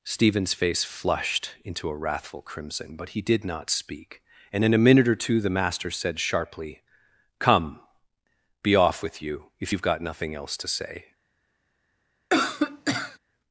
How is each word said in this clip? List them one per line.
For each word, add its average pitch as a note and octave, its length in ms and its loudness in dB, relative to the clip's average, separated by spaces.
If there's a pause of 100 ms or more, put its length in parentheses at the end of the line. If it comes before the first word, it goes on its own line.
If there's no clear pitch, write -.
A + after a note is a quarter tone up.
Stephen's G2+ 520 2
face F2 280 0
flushed - 800 -2
into F2 260 -8
a D2+ 60 -6
wrathful D2+ 460 -6
crimson, - 540 -12
but E2+ 140 -10
he G#2+ 120 -6
did G#2 240 0
not D#2+ 240 -6
speak; - 540 -8 (280)
and G2+ 140 2
in A2+ 80 6
a A2 60 6
minute B2 280 8
or A#2+ 80 4
two A2+ 240 0
the G2+ 100 0
master F#2 420 -2
said E2 280 -6
sharply, D#2+ 600 -4 (560)
'Come, F2 420 4 (840)
be G2+ 120 4
off F2 280 4
with - 180 -10
you, D2+ 380 -10
if G2 160 -4
you've F#2 100 -4
got E2 180 0
nothing D#2+ 360 -6
else D2 220 -10
to - 100 -10
say.' - 380 -10 (2500)